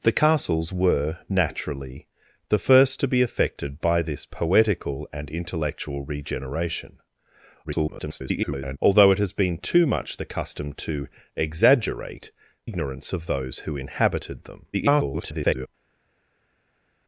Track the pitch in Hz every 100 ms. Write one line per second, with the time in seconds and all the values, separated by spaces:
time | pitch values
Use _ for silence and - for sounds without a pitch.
0 | 113 - 151 156 - 82 82 90 90 73
1 | 73 82 - 95 80 - - 69 67 65
2 | - _ _ _ _ 104 - 131 139 -
3 | 127 127 123 - 78 - 73 71 85 87
4 | 80 71 - - 82 98 110 98 78 69
5 | 76 73 73 82 85 85 76 - - 71
6 | 69 73 71 67 67 73 87 - - -
7 | _ _ _ _ - _ - 76 76 -
8 | 78 - 67 - - 69 67 69 101 98
9 | 98 95 101 - 95 82 - 175 160 80
10 | - - 80 - 80 - 73 71 - 76
11 | 69 _ _ - 80 80 113 135 - 58
12 | 50 - - _ _ _ - 87 71 67
13 | - 87 80 69 65 - - 71 65 -
14 | 110 82 - 69 - 50 - 101 135 143
15 | 139 85 - 78 76 65 - _ _ _
16 | _ _ _ _ _ _ _ _ _ _